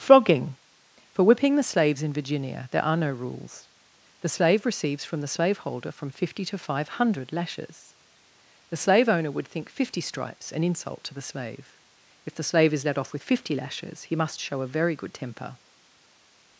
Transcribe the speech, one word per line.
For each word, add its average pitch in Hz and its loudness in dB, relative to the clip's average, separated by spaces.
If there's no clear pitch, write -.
FLOGGING. 156 8
For - 2
whipping 254 6
the 285 0
slaves 151 2
in 151 -2
Virginia, 139 -6
there 160 0
are 160 2
no 156 0
rules. 127 -10
The 175 -2
slave 190 4
receives 147 -2
from 151 -6
the 143 -6
slaveholder 156 -2
from - -10
fifty - -6
to 196 -8
five 147 -4
hundred 196 0
lashes. - -8
The 165 -6
slave 214 4
owner 165 2
would 143 -6
think 156 -8
fifty - -4
stripes - -8
an 160 0
insult 170 -2
to - -12
the 135 -10
slave. 127 -12
If - -10
the - -8
slave 160 4
is 139 -2
let 143 0
off 139 -4
with 143 -6
fifty - -2
lashes, - -8
he 165 -4
must 156 -4
show 135 -6
a 131 -6
very 156 0
good - -12
temper. 127 -12